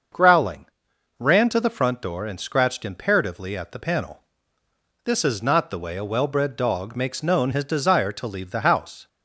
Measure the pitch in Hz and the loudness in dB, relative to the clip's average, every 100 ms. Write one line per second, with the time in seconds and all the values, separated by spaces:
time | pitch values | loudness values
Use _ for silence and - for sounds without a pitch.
0 | _ - 180 175 104 78 - _ _ _ | _ 6 8 8 4 -6 -18 _ _ _
1 | _ _ 127 185 233 233 226 - 127 123 | _ _ 4 4 4 2 -2 0 0 0
2 | 95 87 107 92 - 135 127 - 104 90 | -6 -6 -6 -8 -2 2 2 0 -10 -6
3 | - 202 107 85 95 98 82 117 - 170 | 0 0 0 -6 -8 -6 -8 -10 -4 -4
4 | 87 - _ _ _ _ _ _ _ _ | -4 -14 _ _ _ _ _ _ _ _
5 | - 233 151 104 117 165 160 90 85 90 | -6 -2 -2 -2 0 0 0 -8 -6 -6
6 | 101 113 143 139 143 120 123 92 101 120 | -4 -2 -2 -2 -2 -2 0 0 -4 -4
7 | 127 - 156 175 127 135 143 156 147 175 | -6 -4 0 0 0 -2 -2 -2 2 2
8 | 98 - 117 95 92 113 147 147 - - | 0 -4 -8 -8 -8 -2 0 0 -2 -20
9 | - _ | -20 _